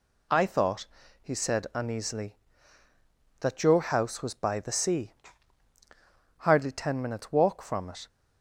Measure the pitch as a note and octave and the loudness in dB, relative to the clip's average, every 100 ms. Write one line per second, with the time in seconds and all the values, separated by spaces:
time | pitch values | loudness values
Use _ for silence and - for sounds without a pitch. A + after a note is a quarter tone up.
0 | _ _ _ D3+ F#3+ - F#2+ G#2 - - | _ _ _ 2 2 4 2 0 -12 -20
1 | - _ - B2+ - A2+ G2 A#2+ A#2 A2+ | -20 _ -8 -6 0 -2 -2 -6 -4 -4
2 | G#2+ A2 G#2 _ _ _ _ _ _ _ | -6 -6 -8 _ _ _ _ _ _ _
3 | _ _ _ _ C3 - D#3 E3 - B2 | _ _ _ _ -4 2 4 4 4 0
4 | A2+ - B2+ - G#2+ G#2 G#2 - - E3+ | 0 -4 -8 -4 -2 -2 -4 -2 0 -2
5 | G#2 _ - _ _ _ _ _ _ - | -4 _ -20 _ _ _ _ _ _ -20
6 | _ _ _ _ F3 D#3 C#3 - D3+ C3+ | _ _ _ _ 4 4 4 -6 -4 -4
7 | B2 A2 - D3 F#3 - - G#2+ F2+ - | -4 -8 -2 2 2 0 -6 -6 -6 -14
8 | - _ _ _ | -18 _ _ _